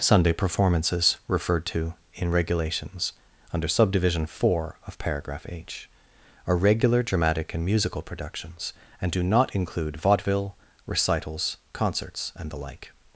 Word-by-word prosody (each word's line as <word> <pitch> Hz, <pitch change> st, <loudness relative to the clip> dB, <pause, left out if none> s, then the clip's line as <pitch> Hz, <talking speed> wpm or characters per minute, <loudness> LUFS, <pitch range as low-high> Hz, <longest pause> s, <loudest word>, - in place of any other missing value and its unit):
Sunday 90 Hz, -9 st, +6 dB
performances 85 Hz, -1 st, +3 dB
referred 85 Hz, -2 st, 0 dB
to 80 Hz, 0 st, -2 dB, 0.2 s
in 85 Hz, -1 st, -2 dB
"Regulations," 85 Hz, -2 st, -1 dB, 0.4 s
under 85 Hz, -1 st, -1 dB
Subdivision 90 Hz, -3 st, +3 dB
four 80 Hz, -, -1 dB
of -, -, -11 dB
Paragraph 75 Hz, 0 st, -5 dB
H, 85 Hz, -2 st, -10 dB, 0.6 s
are 90 Hz, -, +3 dB
regular 115 Hz, +6 st, +4 dB
dramatic 80 Hz, -7 st, 0 dB
and 85 Hz, -, -2 dB
musical 105 Hz, +4 st, +1 dB
productions 85 Hz, +2 st, -8 dB, 0.3 s
and 90 Hz, -, -2 dB
do 90 Hz, -, 0 dB
not 110 Hz, +9 st, +3 dB
include 80 Hz, -5 st, -3 dB
vaudeville, 100 Hz, +2 st, +2 dB, 0.3 s
recitals, 80 Hz, 0 st, 0 dB
concerts -, -, -3 dB
and 80 Hz, -, -8 dB
the 75 Hz, -, -9 dB
like. 70 Hz, -1 st, -11 dB
85 Hz, 130 wpm, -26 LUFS, 80-95 Hz, 0.6 s, Sunday